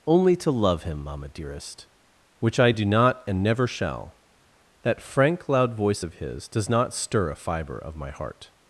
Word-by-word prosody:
"Only 180 +3 +6
to 165 -2 0
love 95 - +1
him, 75 -5 -8
mamma 70 0 -11
dearest, 70 0 -13 0.5
which 115 +1 0
I 120 -2 +8
do 110 -3 0
not, 125 +5 +4
and 95 -1 -2
never 115 +4 +2
shall. 130 - -7 0.7
That - - -1
frank 145 +4 +1
loud 125 -3 +3
voice 105 -2 -1
of 90 0 -9
his - - -10
does 110 -3 -3
not 120 +1 +1
stir - - -1
a - - -8
fibre 80 -2 -6
of 80 0 -13
my 70 -3 -10
heart. - - -12
110 Hz, 185 wpm, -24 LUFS, 80-125 Hz, 0.7 s, I